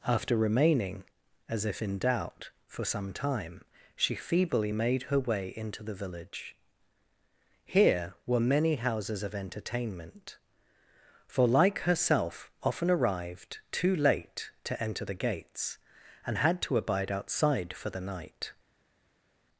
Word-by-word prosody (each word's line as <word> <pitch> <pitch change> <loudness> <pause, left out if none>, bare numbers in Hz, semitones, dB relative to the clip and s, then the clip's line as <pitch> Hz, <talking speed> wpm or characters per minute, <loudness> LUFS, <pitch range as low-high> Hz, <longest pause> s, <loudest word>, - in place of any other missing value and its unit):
After 120 0 +2
remaining, 110 - +3 0.4
as 115 -2 -2
if 105 -3 -2
in 100 -3 -3
doubt, 125 +1 -1 0.2
for - - -7
some 100 -1 -2
time, 110 -9 -3 0.3
she - - +2
feebly 170 -12 +1
made 120 +4 +1
her 140 +1 +2
way 105 -7 -2
into 110 0 -7
the 110 -1 -5
village. 90 -4 -9 1.1
Here 90 +1 +4
were 125 -1 +3
many 150 +6 +4
houses 110 -4 -2
of 100 0 -5
entertainment, 100 -2 -6 0.9
for 125 - +4
like 160 +12 +5
herself 175 -1 +2
often 175 +1 +1
arrived 90 - 0
too 185 +2 +2
late 140 - +1
to - - -3
enter 110 -1 -3
the 100 - -4
gates, 90 - -3 0.5
and - - -2
had 170 +4 +3
to 125 - +2
abide 95 -3 0
outside 100 - +1
for - - -6
the 95 - -7
night. 95 -3 -7
110 Hz, 130 wpm, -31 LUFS, 95-130 Hz, 1.1 s, like